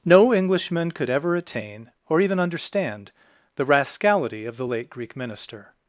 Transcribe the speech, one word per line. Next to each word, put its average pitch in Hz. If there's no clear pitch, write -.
No 196
Englishman 180
could 127
ever 165
attain, 113
or 160
even 190
understand, 170
the 139
rascality 139
of 117
the 127
late 120
Greek 117
Minister. 110